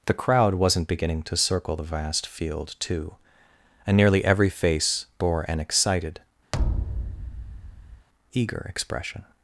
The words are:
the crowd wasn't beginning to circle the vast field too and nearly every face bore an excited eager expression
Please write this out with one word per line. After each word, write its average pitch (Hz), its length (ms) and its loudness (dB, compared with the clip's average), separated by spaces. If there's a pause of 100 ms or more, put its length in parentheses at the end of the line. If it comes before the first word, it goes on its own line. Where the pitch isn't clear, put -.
the - 80 0
crowd 117 420 4
wasn't 90 320 2
beginning 80 360 -2
to - 140 -4
circle - 380 0
the 78 80 -8
vast 78 440 -4
field 78 520 -6
too 82 360 -4 (680)
and 101 120 6
nearly 101 260 8
every 98 260 4
face - 580 0 (100)
bore 85 260 0
an 80 160 -2
excited 85 640 -2 (2000)
eager - 360 -2
expression - 560 -8 (180)